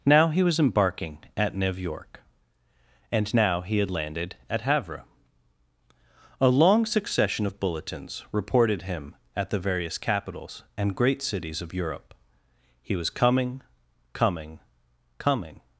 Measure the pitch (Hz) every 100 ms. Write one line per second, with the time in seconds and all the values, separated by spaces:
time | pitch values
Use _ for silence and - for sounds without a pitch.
0 | - 151 165 156 180 160 143 104 95 -
1 | 82 76 - - 104 98 95 92 90 76
2 | - - _ _ _ _ _ _ _ _
3 | _ 110 104 120 101 87 90 104 98 87
4 | 76 78 87 - _ 110 131 147 87 76
5 | - _ _ _ _ _ _ _ _ _
6 | _ _ - _ 131 127 170 220 226 214
7 | - - 104 - 104 - 95 80 - 73
8 | 71 - - 104 95 127 113 98 90 85
9 | 73 - _ - 98 101 95 90 85 -
10 | - 101 - 85 78 - _ - 101 95
11 | 123 135 - 95 82 78 85 90 82 71
12 | _ - _ _ _ _ _ _ - 95
13 | 82 - 123 127 123 131 _ _ _ _
14 | _ - 110 87 78 80 _ _ _ _
15 | _ _ - 131 80 - _